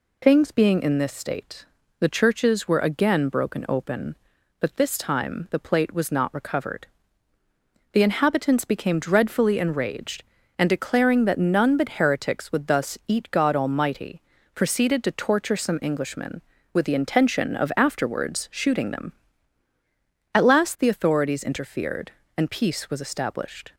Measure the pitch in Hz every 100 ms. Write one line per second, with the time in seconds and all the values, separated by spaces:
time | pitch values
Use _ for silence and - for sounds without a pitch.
0 | _ _ 269 285 302 - 208 185 151 143
1 | 139 - - - _ - - _ _ _
2 | 165 - 226 226 240 214 - 160 156 147
3 | 208 175 139 131 131 - - 135 - 127
4 | 67 160 _ _ _ _ 165 - - -
5 | - 135 69 - 170 - - 165 156 170
6 | 156 139 127 147 - 143 - - - _
7 | _ _ _ _ _ _ _ _ _ 208
8 | 202 - 294 294 - 254 - 208 185 165
9 | 165 196 226 - 220 202 170 147 123 -
10 | - - _ _ _ - 180 180 - 247
11 | 254 247 214 180 180 190 247 285 294 -
12 | 156 143 - - - 156 147 143 - -
13 | - 226 - 175 151 147 135 139 147 135
14 | 71 - _ _ _ - 185 - 247 269
15 | 196 - - 208 - 208 - 165 151 143
16 | 135 - - 170 _ _ _ 175 151 139
17 | 139 254 262 - - - 143 - 277 -
18 | 120 - - - - - 277 254 104 -
19 | - _ _ _ _ _ _ _ _ _
20 | _ _ _ 214 208 285 339 - 247 208
21 | 165 151 143 143 - 139 139 - 78 -
22 | - _ _ - 160 - 202 - - 143
23 | 143 - 123 - - - -